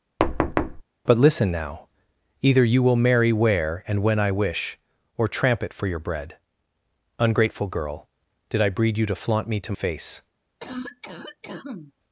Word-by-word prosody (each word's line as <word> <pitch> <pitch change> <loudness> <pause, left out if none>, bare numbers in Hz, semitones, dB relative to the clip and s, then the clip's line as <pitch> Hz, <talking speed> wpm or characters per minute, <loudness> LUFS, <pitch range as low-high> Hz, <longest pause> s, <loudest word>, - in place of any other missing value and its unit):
"But 120 -1 +6
listen 145 - +5
now, 80 -4 -8 0.6
either 130 -2 +6
you 125 +3 +3
will 125 -1 +4
marry 120 -1 +4
where 100 -6 0
and 100 -1 -2
when 110 0 +2
I 100 -1 +1
wish, 100 -4 -2 0.4
or 115 -2 0
tramp 120 -3 +1
it - - -6
for 100 - -6
your 85 -4 -4
bread. 80 -3 -7 0.8
Ungrateful 110 -3 +1
girl, 75 -3 -7 0.4
did 110 - -1
I 105 - +4
breed 110 +2 -1
you 110 - +1
to 100 - -2
flaunt 110 +5 -3
me 105 -2 -2
to 100 - -7
face? 100 - -3
110 Hz, 145 wpm, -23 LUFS, 95-115 Hz, 0.8 s, But